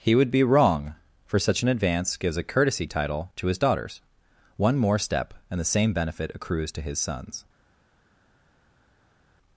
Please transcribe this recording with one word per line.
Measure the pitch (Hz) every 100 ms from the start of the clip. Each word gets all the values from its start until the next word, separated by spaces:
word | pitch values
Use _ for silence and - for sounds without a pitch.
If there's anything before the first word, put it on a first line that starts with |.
He | -
would | 117 131
be | 131
wrong, | 131 139 120 78 73 78 _ _ _
for | 101
such | - -
an | 123
advance | 123 95 85 90 -
gives | 92
a | 80
courtesy | 82 127 143 - 80
title | - 73 73 92
to | -
his | 90 92
daughters; | 139 82 - - _ _ _ _ _ -
one | 104
more | 139 104 104
step | - 73 60 - _
and | 90
the |
same | 82 107 110
benefit | 85 82 - 82
accrues | - - 82 78
to | -
his | 73 73
sons. | - 64 - - _ _ _ _ _ _ _ _ _ _ _ _ _ _ _ _ _ _ _ _ _